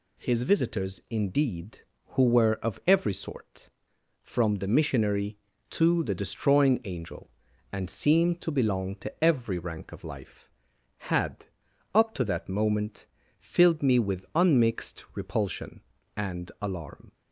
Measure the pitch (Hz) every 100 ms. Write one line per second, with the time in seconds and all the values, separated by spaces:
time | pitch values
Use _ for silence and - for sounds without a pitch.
0 | _ _ - 120 131 190 120 104 95 -
1 | _ 113 101 117 147 85 98 - _ _
2 | _ - 127 120 113 110 117 - - 190
3 | 107 95 - - _ - - _ _ _
4 | _ _ - - 110 104 98 117 - 123
5 | 104 101 104 - _ _ _ - 165 170
6 | 127 95 98 - 143 143 139 127 101 85
7 | 82 - - _ _ _ _ 98 95 -
8 | 147 160 175 170 - 147 110 95 95 98
9 | - - 165 147 117 90 85 80 - -
10 | 80 71 67 - _ _ _ _ _ _
11 | - 156 82 65 - _ _ _ _ 214
12 | 220 - 104 90 - 98 107 107 104 -
13 | - _ _ _ - - 175 156 139 123
14 | 98 92 - 156 185 135 113 - - -
15 | - - - 113 101 - - - _ _
16 | _ - 101 90 87 - 104 90 73 -
17 | - _ _